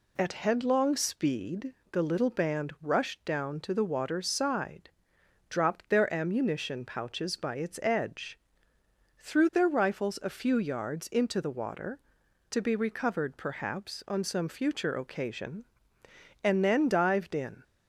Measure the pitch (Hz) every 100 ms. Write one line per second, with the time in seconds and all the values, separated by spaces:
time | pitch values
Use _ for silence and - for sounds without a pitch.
0 | _ - 180 - 208 240 247 262 277 285
1 | - - 151 123 98 185 262 - _ 185
2 | 160 175 247 240 160 151 147 147 151 165
3 | 269 - - 151 139 151 - 190 208 139
4 | 131 175 185 - 277 240 - - - _
5 | _ _ _ _ _ 170 165 - _ 208
6 | 214 160 165 220 247 151 - 131 123 127
7 | 120 - 170 - 151 123 170 - 226 226
8 | 113 - - - _ _ _ _ _ _
9 | _ _ - 302 320 349 359 285 190 -
10 | 202 - 190 - 247 247 160 123 107 160
11 | - 233 240 202 147 123 107 - 185 277
12 | _ _ _ _ _ 240 220 220 220 -
13 | 247 185 143 - 143 139 104 160 - -
14 | - 196 190 190 165 - 277 - 170 127
15 | 127 - 123 - - 180 240 _ _ _
16 | - - - _ 208 190 190 240 302 185
17 | 180 196 - 156 127 117 _ _